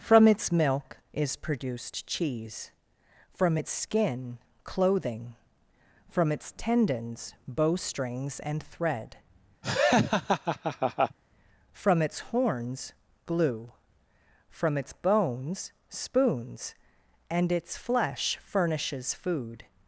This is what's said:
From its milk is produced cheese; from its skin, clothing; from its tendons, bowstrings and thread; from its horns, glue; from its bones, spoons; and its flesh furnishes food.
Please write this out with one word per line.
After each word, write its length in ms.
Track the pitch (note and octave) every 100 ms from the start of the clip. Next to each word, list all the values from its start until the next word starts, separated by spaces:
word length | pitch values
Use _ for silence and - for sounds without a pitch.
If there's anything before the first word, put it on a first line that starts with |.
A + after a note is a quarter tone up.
From 260 | - A3+ A3
its 240 | G3+ -
milk 460 | E3+ D3 C3+ - - _
is 220 | - D3
produced 720 | - - C#3+ C3 B2 - - -
cheese; 640 | - D#3+ A#2+ A2+ - - _ _ _ _ _ _
from 240 | - F3+
its 180 | D#3+ -
skin, 680 | - - A3 G3+ B2 B2 A#2+ _ _
clothing; 720 | - - F#3 G3 C3+ A2+ A#2 A2+ _ _ _ _ _ _ -
from 240 | - D#3+
its 220 | D3+ - -
tendons, 720 | - A#3+ G3+ A#2+ A#2 A2+ - - -
bowstrings 920 | B2 D#3 F3+ - - B2+ B2 C#3 -
and 220 | D3+ D3+
thread; 540 | - - E3 A#2+ A2+ - _ _ _ _ - C5 D5 - A2 G3+ - F3+ - - D#3 - B2 - C3+ - _ _ _ _ _
from 320 | - G3+ E3+
its 160 | D#3 - -
horns, 640 | A#3 B3+ B2 A#2+ C3 - _ _ _ -
glue; 460 | E3 D#3 A2+ A#2 _ _ _ _ _ _ _ _
from 260 | - D#3+ D3
its 160 | C3
bones, 800 | - F3+ G#3+ D#3+ B2 C3+ F#3+ - _ _
spoons; 880 | - - B3+ C4 C3 A#2+ A#2 - - _ _ _ _ _
and 240 | E3+ F3
its 240 | F3 - -
flesh 600 | - B3 D3+ C3 - -
furnishes 720 | - G3+ E3+ D#3 - C3+ B2 -
food. 500 | F3+ D#3+ A#2 A2+ - _